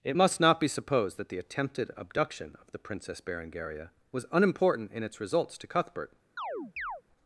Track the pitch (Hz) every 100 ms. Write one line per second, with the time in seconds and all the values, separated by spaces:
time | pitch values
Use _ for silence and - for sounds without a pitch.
0 | - 143 190 - 165 160 151 - - 135
1 | 98 - 101 92 - - 139 - 113 -
2 | 95 143 151 - 156 147 - - - 98
3 | - 85 - 87 82 85 80 76 80 _
4 | _ 131 - 165 196 - 185 120 104 113
5 | 110 - 104 165 147 - - 175 170 -
6 | 76 _ _ - 906 494 247 - 1077 719
7 | _ _